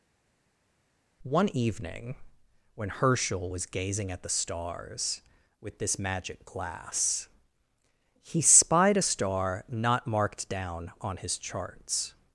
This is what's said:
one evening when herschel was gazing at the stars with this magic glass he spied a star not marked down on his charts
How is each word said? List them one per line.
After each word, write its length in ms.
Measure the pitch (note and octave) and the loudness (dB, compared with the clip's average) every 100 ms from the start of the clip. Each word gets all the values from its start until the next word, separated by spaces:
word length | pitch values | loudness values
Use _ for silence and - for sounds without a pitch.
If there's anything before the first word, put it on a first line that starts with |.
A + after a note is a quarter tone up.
| _ _ _ _ _ _ _ _ _ _ _ _ | _ _ _ _ _ _ _ _ _ _ _ _
one 260 | C3+ D3+ G3+ | 0 4 4
evening 640 | B2+ A#2 G2+ E2 G2 A#2 - - - _ _ _ | 2 0 0 -8 -8 -10 -12 -14 -18 _ _ _
when 160 | - G#2 | -8 -6
herschel 640 | - C3 B2 - F#2+ F2+ | 4 4 4 2 -2 -4
was 160 | F2+ - | -6 -4
gazing 440 | G2 F#2 G2+ F#2+ | -4 -2 -2 -4
at 120 | F2+ | -6
the 80 | - | -4
stars 920 | - - E2+ E2+ - - A#2 - - _ _ _ _ | -4 -2 -4 -6 -8 -10 -6 -6 -6 _ _ _ _
with 180 | G#2+ - | -14 -6
this 200 | G#2 - | -4 -2
magic 480 | G2 F#2+ - - - | -2 -2 -6 -14 -12
glass 840 | - F2 E2 - - - - - _ _ _ _ _ _ _ _ _ | -8 -8 -8 -8 -2 -2 -2 -6 _ _ _ _ _ _ _ _ _
he 180 | - E3 | -4 2
spied 560 | - - - E3+ F#3+ G3 | 8 8 8 6 6 4
a 60 | |
star 640 | - - G2 F#2+ F#2+ F#2 - | 0 0 0 0 0 -2 -6
not 380 | A#2 A#2 B2 - | -2 2 2 2
marked 420 | A2 G#2 - - | 2 2 -2 -6
down 440 | F#2+ F#2 E2+ E2+ - | -4 -4 -6 -10 -6
on 160 | G#2+ | -6
his 240 | F#2 F2 - | -6 -6 -6
charts 760 | - G2+ F#2 - - - - _ _ | -6 -8 -8 -12 -6 -4 -4 _ _